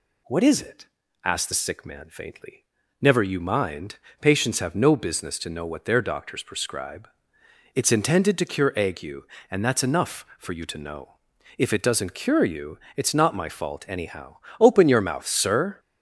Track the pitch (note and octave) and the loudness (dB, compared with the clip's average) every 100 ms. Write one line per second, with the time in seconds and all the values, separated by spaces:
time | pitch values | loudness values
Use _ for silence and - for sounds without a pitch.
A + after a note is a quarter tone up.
0 | _ _ _ C#3 C4+ C4+ - - - _ | _ _ _ 4 4 4 -2 -20 -20 _
1 | _ _ F2 F2 - - - F2 - D2 | _ _ -2 -2 -2 -4 -4 -6 -10 -16
2 | D#2+ - D#2+ - - - _ _ _ _ | -16 -14 -14 -14 -20 -20 _ _ _ _
3 | C#3 B2 F#2+ F#2 F2 B2 G2+ D2 G2 - | 4 4 2 -2 -2 -2 -2 -6 -12 -16
4 | - _ D3 D3 A#2+ - F2 F#2+ C3+ C#3 | -20 _ 4 4 2 -2 -4 2 2 2
5 | F#2 D#2 D2+ - F2 E2 E2+ D#2+ - A#2+ | -2 -6 -8 -10 -10 -8 -8 -8 0 0
6 | F#2+ C#2+ - - - - - C#2 C2+ D#2+ | 0 -8 -10 -16 -12 -10 -10 -10 -12 -14
7 | G#2+ _ _ _ _ _ _ - - A2+ | -20 _ _ _ _ _ _ -2 2 2
8 | G2+ F3 G3 F3+ F3+ - C#3 - G2 F2 | 4 4 4 0 -4 0 0 0 -2 -2
9 | D#2+ C#2 _ - - F#2+ A2+ C3 B2+ D#3+ | -12 -12 _ -20 -10 -2 -2 0 0 0
10 | - - - - - E2+ D#2+ D2+ D2 D2 | -2 -8 -18 -16 -10 -10 -10 -10 -12 -12
11 | C2 _ _ _ - - C3+ G#2 B2 A2+ | -16 _ _ _ -20 -4 -2 0 0 0
12 | F#2 - - D#4 F3 D2+ D2 - - - | -4 -6 0 2 0 -2 -12 -16 -12 -6
13 | - D3+ E3 G2 D#2+ - D#2 C#2+ - F2+ | -2 0 0 0 -8 -8 -8 -8 -10 -8
14 | D#2+ D#2 C2 - - - A3+ A#3+ D#3+ A#2+ | -8 -12 -18 -20 -20 6 6 8 8 6
15 | F#2 C#2 - - G2 A2+ F#3+ - _ _ | 4 -4 -4 -2 0 0 -2 -8 _ _